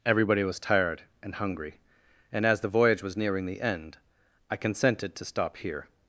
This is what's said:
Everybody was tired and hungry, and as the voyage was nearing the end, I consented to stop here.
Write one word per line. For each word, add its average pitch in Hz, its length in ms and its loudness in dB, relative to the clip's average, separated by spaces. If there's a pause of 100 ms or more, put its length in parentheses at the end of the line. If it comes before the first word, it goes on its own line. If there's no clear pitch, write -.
Everybody 107 400 4
was 92 160 -4
tired 90 440 2 (200)
and 95 120 -10
hungry, 87 440 -6 (540)
and 107 140 0
as 110 160 4
the 110 60 -2
voyage 110 340 4
was 95 160 -6
nearing 98 260 -2
the 92 160 -6
end, 82 380 -4 (520)
I 107 60 -2
consented 107 600 0
to 92 100 -10
stop - 320 -4
here. 76 320 -8 (180)